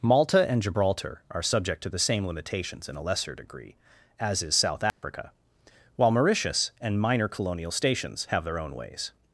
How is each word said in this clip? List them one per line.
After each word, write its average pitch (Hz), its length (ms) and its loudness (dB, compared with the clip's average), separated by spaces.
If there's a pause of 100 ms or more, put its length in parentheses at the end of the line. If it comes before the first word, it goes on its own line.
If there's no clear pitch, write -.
Malta 147 460 6
and 120 140 2
Gibraltar 98 640 0
are 85 140 -4
subject 92 400 0
to 95 60 -6
the 87 100 -6
same 101 260 0
limitations 87 640 -6
in 69 60 -10
a 73 80 -10
lesser 80 320 -4
degree, 60 420 -16 (420)
as 101 220 0
is 78 140 -2
South 82 280 2
Africa, - 480 -4 (640)
while 123 140 6
Mauritius 143 640 2 (100)
and 104 180 0
minor 113 280 2
colonial 87 420 -4
stations - 600 -2
have 85 160 0
their 82 140 -4
own 76 160 -6
ways. - 360 -10 (220)